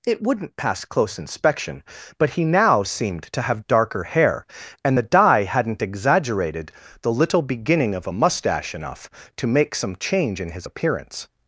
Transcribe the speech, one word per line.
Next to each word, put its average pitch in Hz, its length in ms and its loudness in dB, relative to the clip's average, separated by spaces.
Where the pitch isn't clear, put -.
It 226 160 -2
wouldn't 208 340 -2
pass 107 260 -4
close - 360 -2
inspection, 76 640 -2
but 147 140 2
he 170 120 -2
now 165 380 4
seemed 98 520 -6
to 131 80 -4
have 117 260 -4
darker 110 380 2
hair, 139 420 0
and 135 120 4
the 127 60 4
dye 135 440 6
hadn't 113 360 -2
exaggerated 98 920 0
the 117 100 0
little 156 300 2
beginning 127 540 0
of 92 120 -6
a 87 60 -6
mustache 107 600 0
enough 76 340 -12
to 131 100 -4
make 143 260 2
some 95 220 -6
change 131 440 -2
in 85 120 -6
his 87 160 -12
appearance. - 640 -6